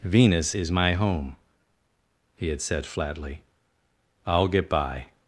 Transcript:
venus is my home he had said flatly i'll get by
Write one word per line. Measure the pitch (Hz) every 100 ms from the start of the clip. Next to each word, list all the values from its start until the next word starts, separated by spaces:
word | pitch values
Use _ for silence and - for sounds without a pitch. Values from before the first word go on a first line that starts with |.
venus | 95 107 120 85 78
is | 101 82
my | 90 90
home | 87 104 85 67 - _ _ _ _ _ _ _ _ _ _
he | 82
had | 73
said | - 78 -
flatly | - 76 73 71 71 _ _ _ _ _ _ _ _
i'll | - 87 92
get | 95 78
by | 78 69 65 - _